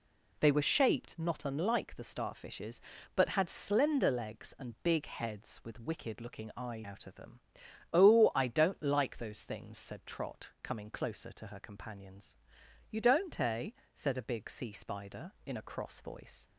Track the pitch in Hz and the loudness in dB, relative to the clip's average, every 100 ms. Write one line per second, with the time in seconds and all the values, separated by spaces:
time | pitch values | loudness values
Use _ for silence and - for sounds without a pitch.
0 | _ _ _ - 151 143 - - 269 139 | _ _ _ 4 4 6 2 4 4 4
1 | - - 165 160 143 139 196 233 - - | -2 -4 -4 -2 -2 0 0 0 -2 -4
2 | 120 - 113 - - - 107 - - - | -4 -2 -4 -6 -12 -8 -8 -10 -14 -20
3 | - - - - 180 - - 214 302 294 | -6 2 2 4 2 2 4 4 4 4
4 | 180 123 110 - - - 127 110 175 165 | 4 2 -4 -4 -6 -4 -6 -2 2 2
5 | - - 117 107 - - - 117 117 160 | 0 -6 -4 -4 -4 -4 -6 -6 -4 -4
6 | 117 107 117 - 110 117 123 113 104 98 | -6 -6 -8 -8 -10 -6 -6 -6 -8 -12
7 | - - - 120 _ - - - - 170 | -14 -14 -16 -16 _ -20 -20 -20 2 8
8 | 196 226 214 139 131 151 165 - 143 143 | 10 10 8 6 2 4 4 4 0 2
9 | 135 - 113 104 - 104 104 107 - 107 | 0 -4 -6 -6 -6 -8 -6 -4 -4 -4
10 | - - 117 - - _ - 117 104 - | -10 -6 -6 -6 -16 _ -8 -6 -6 -4
11 | 123 104 - - 104 101 - 101 113 101 | -4 -4 -8 -10 -12 -12 -12 -12 -12 -12
12 | 95 95 - - _ - - - - 214 | -14 -10 -10 -12 _ -20 -20 -20 -8 0
13 | 240 294 392 - 123 113 156 - _ - | 4 4 0 -2 -2 0 -6 -10 _ -2
14 | 143 123 113 117 - - 117 101 - 101 | -2 -2 -4 -6 -2 -4 -2 -6 -6 -8
15 | 101 101 170 _ - 120 - - 107 - | -8 -10 -12 _ -8 -8 -6 -8 -6 -8
16 | - - - - - | -8 -12 -8 -8 -8